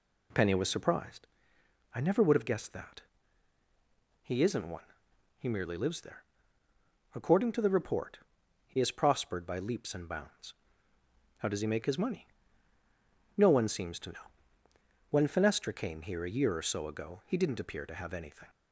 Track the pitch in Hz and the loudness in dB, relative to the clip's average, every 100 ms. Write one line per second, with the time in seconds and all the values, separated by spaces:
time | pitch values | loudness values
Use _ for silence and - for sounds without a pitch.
0 | _ _ _ - 104 95 95 - - 170 | _ _ _ 2 4 4 0 0 0 0
1 | - - _ _ _ _ _ _ _ 120 | -4 -20 _ _ _ _ _ _ _ -4
2 | 151 202 180 143 117 107 - - - - | 0 4 4 4 2 -6 -6 -14 -16 -20
3 | _ _ _ _ _ _ _ _ _ _ | _ _ _ _ _ _ _ _ _ _
4 | _ _ - 123 180 147 85 82 - _ | _ _ -6 0 2 0 -4 -10 -14 _
5 | _ _ _ _ 127 107 85 87 135 170 | _ _ _ _ -4 -2 -2 -2 -4 -4
6 | - - _ _ _ _ _ _ _ _ | -12 -20 _ _ _ _ _ _ _ _
7 | _ 123 - 180 240 220 208 190 - 98 | _ -10 6 6 6 2 2 2 2 -4
8 | - - _ _ _ _ _ 131 120 - | -4 -16 _ _ _ _ _ 0 0 4
9 | 147 135 - 90 87 90 101 117 - 90 | 2 4 -2 -8 -6 -6 -4 -6 -8 -10
10 | 85 80 71 _ - - _ _ _ _ | -8 -8 -10 _ -20 -20 _ _ _ _
11 | _ _ _ _ 107 101 110 110 113 135 | _ _ _ _ -4 -2 0 0 -2 -2
12 | 247 196 - _ _ _ _ _ _ _ | -2 -4 -14 _ _ _ _ _ _ _
13 | _ _ _ - 202 135 110 - 90 82 | _ _ _ 4 6 6 4 -2 -6 -8
14 | - - - _ _ _ _ _ _ _ | -12 -14 -18 _ _ _ _ _ _ _
15 | _ 143 147 - 202 - - - 92 80 | _ 2 2 4 2 2 -4 -6 -8 -8
16 | 82 85 87 117 131 82 - 92 78 76 | -6 -4 -4 0 0 0 -4 -4 -6 -8
17 | 80 92 _ 180 175 117 - 78 71 85 | -12 -16 _ -2 -2 -2 -8 -10 -10 -10
18 | 90 87 78 - - _ _ | -8 -8 -10 -16 -20 _ _